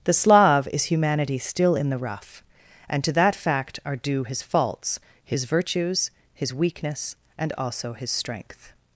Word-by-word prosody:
The 175 - +2
Slav 195 -7 +8
is 145 -1 +2
humanity 150 -4 0
still 175 +6 +1
in 140 0 -1
the 135 - -2
rough, 120 -6 -10 0.5
and 145 -2 -2
to 160 - +1
that 195 +5 +5
fact 135 -5 -2
are 140 - -4
due 135 +1 -3
his 130 0 -5
faults, - - -1 0.2
his 135 -3 -3
virtues, 175 +4 0 0.2
his 140 -4 -4
weakness, 150 -1 -3 0.2
and 160 -2 -4
also 120 -2 -5
his 120 +2 -8
strength. - - -5
145 Hz, 160 wpm, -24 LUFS, 130-170 Hz, 0.5 s, Slav